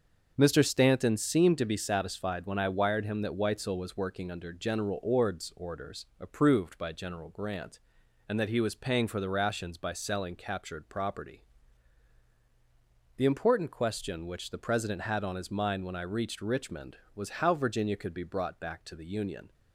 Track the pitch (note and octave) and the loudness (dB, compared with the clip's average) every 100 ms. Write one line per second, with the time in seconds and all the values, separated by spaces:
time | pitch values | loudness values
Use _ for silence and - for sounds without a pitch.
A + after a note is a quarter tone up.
0 | _ _ _ - C#3+ D#3 C3+ - C3 C3 | _ _ _ 4 6 8 6 6 6 6
1 | A#2+ G#2+ - D#3+ F3+ D#3+ A2 G#2 - G2+ | 4 2 2 6 6 6 2 0 0 0
2 | F#2+ - F#2 F2+ F#2+ G2 G2 F#2+ G2+ G#2+ | 0 -4 -4 -4 -2 0 0 4 2 2
3 | G#2 G#2 G#2 F2 G#2 G#2 - F#2 F#2 - | -2 -2 -2 0 0 0 -2 -2 -4 -4
4 | F#2 - F2+ F2 E2+ F2+ A2+ A2 G#2 F#2 | -4 -4 -8 -8 -10 -6 -2 0 0 -2
5 | G#2+ B2+ A2 E2+ - - F2 D#2+ C#2 D#2+ | 2 2 2 0 -12 -10 -10 -8 -10 -14
6 | - _ - - D3 B2 E2+ - E2 E2 | -16 _ -16 4 6 6 2 -8 -8 -6
7 | F#2 E2+ D#2+ F2 G#2 G2 A#1 - _ _ | -8 -8 -10 -8 -6 -6 -8 -14 _ _
8 | _ _ - G#2+ G#2+ A#2 A2 - C3 B2 | _ _ -4 0 2 2 0 -2 0 2
9 | A2+ G#2 F#2+ F#2+ G#2 G2+ F2+ E2+ F2+ F2 | 2 0 0 2 0 0 -8 -6 -6 -6
10 | - G2+ F2+ F2+ - F#2+ - D#2+ - G2+ | -2 -2 -2 -8 -6 -6 -6 -12 -8 -4
11 | G2 - D#2+ - _ - - _ _ _ | -4 -4 -12 -16 _ -20 -20 _ _ _
12 | _ - _ _ _ _ _ _ _ _ | _ -20 _ _ _ _ _ _ _ _
13 | _ - C3 C#3 A3+ A#3+ D#3+ - A2+ - | _ 2 2 4 4 2 0 -2 -2 -2
14 | - E2+ E2+ F2 - - - A#2 A2 F#2 | -6 -6 -6 -8 -8 -8 0 0 2 -4
15 | G#2 G#2+ G2 F#2 F2+ G2 G#2 F#2+ F#2 F2+ | -2 -2 -2 -4 -4 -2 0 0 -4 -6
16 | F2 A2 A2 - G2+ B2+ - D#2+ C2+ - | -4 -2 -2 -4 -2 -2 -4 -10 -12 -16
17 | - - G2+ - E3 E3 B2+ A2+ G#2 G2+ | -16 -10 -8 0 0 2 0 2 0 0
18 | G2 F2 E2+ G2 F2 - E2 E2+ - E2 | -4 -6 -4 -2 -4 -6 -10 -10 -14 -14
19 | D#2+ G#2 G2+ B1+ - _ _ | -6 -4 -4 -6 -14 _ _